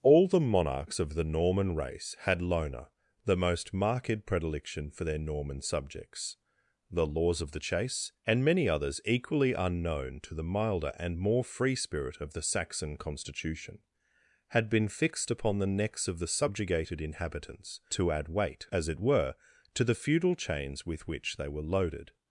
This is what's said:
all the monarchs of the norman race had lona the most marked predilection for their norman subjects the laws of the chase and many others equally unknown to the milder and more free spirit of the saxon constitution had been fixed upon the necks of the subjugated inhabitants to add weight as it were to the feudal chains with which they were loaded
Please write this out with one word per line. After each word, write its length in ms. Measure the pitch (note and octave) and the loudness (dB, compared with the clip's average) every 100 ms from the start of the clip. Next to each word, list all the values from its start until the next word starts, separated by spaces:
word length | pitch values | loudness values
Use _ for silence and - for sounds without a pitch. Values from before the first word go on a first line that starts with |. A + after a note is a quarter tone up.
all 240 | C3 D#3 F#3 | 10 10 10
the 120 | F#3 | 4
monarchs 580 | C3+ G2 D#2 C2 - - | 6 4 4 -2 -4 -4
of 160 | D2+ | -2
the 100 | D#2 | 0
norman 520 | D#2 D#2 F2 G2 G2 | 0 2 4 4 2
race 400 | D#2 C2+ - - - | 0 -4 -8 -12 -4
had 200 | - F2+ | 0 0
lona 480 | F2+ E2+ D#2 B1 - _ _ _ | 2 0 0 -6 -14 _ _ _
the 120 | - F#2 | 0 2
most 340 | F2 F2 - | 2 0 -2
marked 540 | F#2+ G#2 B2 - A2 | 0 0 0 -2 -4
predilection 640 | - F2+ D#2+ D2+ - - D2 | -2 -2 0 -4 -6 -8 -8
for 140 | - | -4
their 160 | E2 D#2 | -4 -2
norman 420 | D#2 D2 C#2+ C#2 | -2 -4 -4 -6
subjects 760 | - D2+ C#2 - - - - - _ _ _ _ _ | -4 -4 -4 -14 -14 -10 -10 -12 _ _ _ _ _
the 160 | E2+ | 0
laws 340 | D#2 D#2 E2+ D#2+ | 0 4 2 2
of 120 | D#2 | -2
the 80 | E2+ | -6
chase 520 | - F2+ B2 - - _ | -2 -2 -2 -4 -8 _
and 180 | - A#2 | 0 4
many 240 | C#3 F3+ A#2+ | 4 4 4
others 320 | D2+ C#2+ C#2 | 2 0 -4
equally 480 | - B2 - D3+ C3+ | 0 0 0 2 2
unknown 680 | - F#2 F2 E2+ D2+ C2 C#2 | 2 0 0 -2 -2 -4 -10
to 120 | - | -10
the 100 | D#2+ | -6
milder 480 | E2 G2+ A2 F#2 D2 - | -2 0 0 0 -2 -4
and 220 | F2 E2+ | -6 -2
more 240 | G2 A#2+ | 2 2
free 320 | A#2+ - C3 | 0 -2 0
spirit 440 | B2+ - D2+ C2 - | 0 -4 -4 -4 -6
of 140 | D2+ | -8
the 80 | E2 | -4
saxon 560 | - G#2 E2 - D2+ D2+ | -2 -2 -2 -6 -6 -6
constitution 800 | D#2+ D2 - - D#2+ D#2+ - - _ _ _ _ _ _ _ | -8 -8 -10 -6 -6 -6 -10 -18 _ _ _ _ _ _ _
had 240 | A#2+ A2 | 0 4
been 160 | A2+ G#2+ | 2 2
fixed 420 | - D#3+ - - | 2 -2 0 -4
upon 300 | A#2 A2+ G2+ | 0 0 2
the 80 | G2 | 2
necks 400 | G2 G#2+ - - | 2 0 -2 -4
of 100 | E2+ | -2
the 80 | |
subjugated 720 | F2 - B2+ G2+ F#2+ E2 D#2+ D#2 | -4 0 0 -2 0 0 0 -4
inhabitants 800 | D#2 - E2+ D2+ - - - - _ | -6 -4 -6 -6 -12 -16 -14 -16 _
to 200 | - F2 | 0 2
add 160 | D2+ D2 | 2 -2
weight 380 | F2 F2+ - - | -2 -2 -4 -4
as 180 | F#2 D#2+ | -2 -2
it 100 | D2+ | -2
were 360 | A#2 C3+ C2+ - _ _ _ | 2 2 0 -4 _ _ _
to 80 | - | 0
the 100 | A#2+ | 0
feudal 400 | A2+ - D#3+ F3+ | 2 2 2 2
chains 500 | F3 - D2 C#2 C#2 | 0 -2 -4 -4 -8
with 240 | - E2 - | -6 -8 -6
which 300 | D2+ - - | -6 -6 -6
they 100 | D2 | -6
were 140 | D2 | -6
loaded 520 | D#2 F#2+ F2 C#2+ D2 _ _ | -2 0 0 -2 -14 _ _